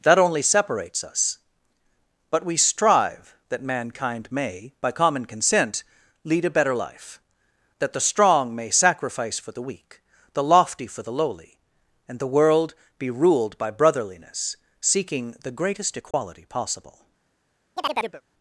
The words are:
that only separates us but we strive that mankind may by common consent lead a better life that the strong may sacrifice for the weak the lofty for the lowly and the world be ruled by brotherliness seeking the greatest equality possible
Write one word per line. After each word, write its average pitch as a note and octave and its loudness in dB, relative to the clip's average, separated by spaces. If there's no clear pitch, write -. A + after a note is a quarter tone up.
that E3+ 6
only E3+ 2
separates B2+ -2
us - -4
but D#3+ -2
we E3+ -4
strive D3+ 2
that B2+ -6
mankind A#2+ -6
may B2 -8
by B2+ 0
common D3 0
consent A2+ -2
lead E3 -2
a F3 0
better C#3+ 0
life - -10
that C#3 -4
the C3+ -6
strong D3 2
may A#2 -8
sacrifice C3 0
for - -12
the A#2+ -12
weak - -14
the C#3+ 0
lofty D#3+ 4
for - -14
the A#2 -10
lowly A#2+ -6
and B2 -12
the C3+ -2
world D#3 4
be C3 -8
ruled B2 2
by A2 -6
brotherliness G#2+ -2
seeking C#3 -4
the C3 -8
greatest F#3 -6
equality A#2 -8
possible - -10